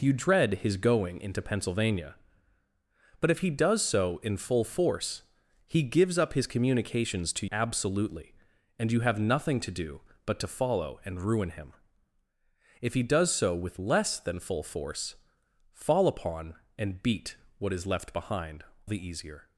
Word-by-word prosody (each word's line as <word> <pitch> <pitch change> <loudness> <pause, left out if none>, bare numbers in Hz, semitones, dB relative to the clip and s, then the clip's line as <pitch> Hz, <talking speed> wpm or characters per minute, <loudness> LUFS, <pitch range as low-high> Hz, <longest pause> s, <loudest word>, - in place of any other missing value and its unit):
You 140 0 +5
dread 135 - +4
his 100 +1 -1
going 100 -5 +2
into 100 -3 -5
Pennsylvania. 100 -1 -1 1.0
But 160 - +3
if 165 0 +3
he 185 -1 +2
does 165 +9 +4
so 90 - +2
in 110 -3 -2
full 120 +3 +1
force, 175 +9 -1 0.4
he 165 0 +2
gives 175 +7 +4
up 160 -3 +3
his 135 -4 +1
communications 115 -8 +1
to - - -2
absolutely, 105 -6 -1 0.4
and 115 -1 -1
you 120 - +4
have 115 -2 +2
nothing 130 +5 +2
to - - -4
do 80 -6 -7 0.3
but - - -1
to - - -2
follow 130 -2 -2
and 90 -2 -8
ruin 105 -2 0
him; 75 -5 -15 1.1
if 120 -1 -2
he 130 - +2
does 155 +8 +5
so 85 - +2
with 90 +1 -7
less 210 - +2
than 85 +1 -5
full - - -5
force, - - -6 0.6
fall - - +4
upon 80 0 -3 0.2
and 95 -3 -4
beat 110 -4 -1 0.2
what 100 -1 -2
is 90 +1 -5
left 95 -2 -3
behind 80 0 -6 0.3
the 105 -4 -5
easier. 80 -4 -11
105 Hz, 160 wpm, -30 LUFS, 90-130 Hz, 1.1 s, You